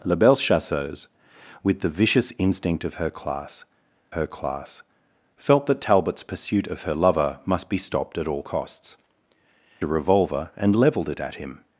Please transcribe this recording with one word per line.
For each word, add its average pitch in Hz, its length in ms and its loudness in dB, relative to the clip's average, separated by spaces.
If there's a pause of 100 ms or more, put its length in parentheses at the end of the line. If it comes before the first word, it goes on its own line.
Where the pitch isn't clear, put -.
La 87 120 2
Belle 113 200 8
Chasseuse, 78 720 -2 (540)
with 98 200 0
the 90 80 0
vicious 110 500 2
instinct 92 440 0
of 82 120 -6
her 80 160 -4
class 71 540 -10 (460)
her 80 160 -2
class, - 560 -10 (520)
felt 143 300 2
that 135 160 0
Talbot's 92 420 2
pursuit 98 440 -2
of 82 160 -8
her 78 120 -2
lover 78 480 2
must 90 240 -2
be 95 100 -4
stopped - 400 -4
at 78 100 -4
all 71 140 -4
costs. - 540 -8 (880)
A 80 40 -2
revolver 80 720 2
and 101 180 2
levelled 113 340 2
it 73 120 -6
at 67 140 -8
him. 67 260 -12 (180)